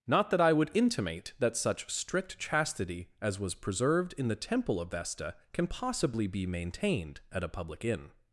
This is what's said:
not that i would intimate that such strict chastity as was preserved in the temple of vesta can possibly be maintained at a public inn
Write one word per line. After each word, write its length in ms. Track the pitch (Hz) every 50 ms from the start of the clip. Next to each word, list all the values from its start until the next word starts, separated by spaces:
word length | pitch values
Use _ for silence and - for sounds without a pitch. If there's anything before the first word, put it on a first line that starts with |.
| _
not 240 | - 131 185 208 -
that 100 | 202 175
i 120 | 170 165 160
would 220 | 151 156 - -
intimate 580 | 208 240 240 233 - 101 85 82 87 - - -
that 180 | - 120 113 -
such 360 | - - 113 98 - - -
strict 480 | - - - - - 180 190 - - -
chastity 680 | - - - 156 156 - - - 98 87 87 87 87 - _ _
as 180 | 101 107 95 98
was 140 | 101 92 -
preserved 600 | - - 107 98 110 123 139 160 175 180 180 -
in 120 | - 131 117
the 60 | 107
temple 460 | - - - 226 254 240 - 113 87
of 100 | 87 87
vesta 460 | 90 85 82 - - - 78 78 - - _ _
can 160 | - - 175
possibly 580 | 180 - - 247 254 240 - - 143 117 113 107
be 220 | 98 95 98 92
maintained 720 | 90 87 87 85 87 - - - 208 180 107 80 76 69 - - _
at 120 | - 95 87
a 60 | 80
public 340 | - - 85 80 78 - -
inn 280 | 117 110 78 71 71 - _ _ _